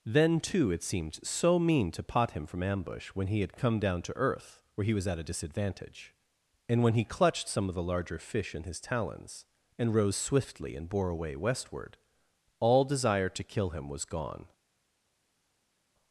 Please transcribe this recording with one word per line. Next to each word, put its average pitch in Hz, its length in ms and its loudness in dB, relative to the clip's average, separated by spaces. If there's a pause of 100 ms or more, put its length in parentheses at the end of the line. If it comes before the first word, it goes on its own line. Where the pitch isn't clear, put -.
Then, 160 360 4
too, 147 320 2
it 85 100 0
seemed 80 420 -4
so 175 360 2
mean 156 320 4
to - 100 -8
pot 117 300 0
him 76 160 -6
from 90 160 -4
ambush 95 460 -4
when 95 180 -2
he 104 140 0
had 92 120 -2
come 113 260 0
down 92 240 0
to - 140 -8
earth, - 460 -4 (100)
where 101 120 -2
he 110 100 2
was 95 120 0
at 87 120 -2
a 80 40 -8
disadvantage; - 920 -6 (520)
and 117 140 4
when 117 140 6
he 113 80 4
clutched - 440 2
some 101 220 -2
of 85 60 -6
the 87 80 -2
larger 87 340 -2
fish - 380 -6
in 76 80 -8
his 87 180 -10
talons, 85 640 -6 (320)
and 117 160 0
rose 101 220 4
swiftly - 600 -2
and 82 140 -8
bore 95 220 0
away 82 240 -4
westward, 87 640 -6 (600)
all 123 240 6
desire 120 460 2
to - 140 -6
kill 98 260 -2
him 73 200 -6
was 71 160 -6
gone. 57 420 -8 (1600)